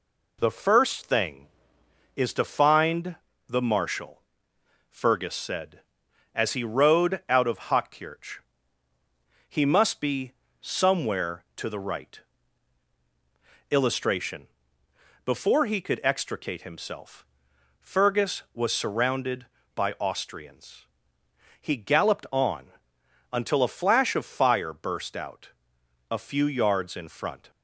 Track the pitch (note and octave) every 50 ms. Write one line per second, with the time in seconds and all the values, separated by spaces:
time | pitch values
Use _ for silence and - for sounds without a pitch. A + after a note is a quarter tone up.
0 | _ _ _ _ _ _ _ _ A#2 A2+ - - - F#3+ G#3+ A#3 A3+ - - -
1 | - _ C3+ A#2 F#2+ D#2+ C#2+ C2+ C#2+ _ _ _ _ _ _ _ _ _ _ _
2 | _ _ _ - B2+ A#2+ - - A#2 - - - D3 D3+ D#3 D#3 D#3+ E3 E3 E3+
3 | E3 F3+ E3+ _ _ _ _ _ _ - A#2+ B2+ B2 A#2 A2 G2 F2 E2+ - -
4 | E2+ C#2+ C#2+ _ _ _ _ _ _ _ _ _ _ _ _ _ _ _ _ -
5 | - A#2 A2 F2 F2+ E2+ - - - - F#2+ E2+ D#2 D2+ - - _ _ _ _
6 | _ _ _ _ _ _ _ A#2 A2+ - - B2+ A#2+ A2 A2 B2+ C#3+ D3+ D#3+ E3+
7 | F3 F3 F#3 - _ - B2+ B2+ B2 A#2+ G#2+ - - - C#3 B2 - - - -
8 | F#2+ D#2 D2 _ - - - - _ _ _ _ _ _ _ _ _ _ _ _
9 | _ _ _ _ _ _ _ _ _ _ - D#3 D3 C#3+ D#3 G3 A3 - - _
10 | - D3 C#3 C3+ C3 B2 _ _ _ _ _ _ - - - - F#3+ F#3 G3 F3+
11 | C#3+ A2 G2+ F#2 F2 E2+ E2+ E2+ _ _ _ - - A2 G#2 G2+ G2 G2 F2 D2
12 | C2+ _ - - _ _ _ _ _ _ _ _ _ _ _ _ _ _ _ _
13 | _ _ _ _ _ _ _ _ _ _ - _ _ _ C#3+ C#3 C3+ A#2+ - -
14 | - A#2 G2+ F#2 - - - D2+ - _ _ _ _ _ _ _ _ _ _ _
15 | _ _ _ _ _ - B2 - - G3 A#3+ D4+ C#4 G#3 G#3+ G3 - - B2+ -
16 | - C3+ C#3 - - - A2+ - - - F2+ E2 - F#2 E2+ D#2+ - - - D2
17 | - - - - _ _ _ _ _ _ _ _ _ _ _ _ _ - - F#3+
18 | G3+ G3+ F#3+ G#3 G3+ F#3 - - - _ _ A#2 A#2 A2+ - - - A2 G2+ A2+
19 | B2 B2+ C3 C3 B2+ B2+ B2+ B2 A#2+ _ _ _ _ _ _ - G2+ G2+ - _
20 | G#2 F#2+ F#2 - - - - E2 D2+ C#2+ C#2 - - - - - _ _ _ _
21 | _ _ _ _ _ _ _ _ _ _ - _ _ - D3 A#2+ G2+ - C#3 D#3
22 | F#3+ G#3+ G3+ - - - - C3+ C3+ A2+ E2 C#2 C2 - - _ _ _ _ _
23 | _ _ _ _ _ _ - B2 A#2 - D3+ C#3 B2+ A#2 - - F3 F#3+ A3 C4
24 | C4 - - D#3+ A#2+ - - - C#3+ B2 A#2+ G#2 F2 D#2+ D#2 D2+ - F#2 F2+ E2
25 | - - - F2+ D#2 C#2+ - _ - - _ _ _ _ _ _ _ _ _ _
26 | _ _ A2+ A2 - - C#3+ C#3+ C#3+ D3 C#3+ B2 A2+ G#2 G2+ F#2+ F#2 F2 - F#2+
27 | E2 D#2 - - G#2+ F2 C#2+ C#2 _ - _ _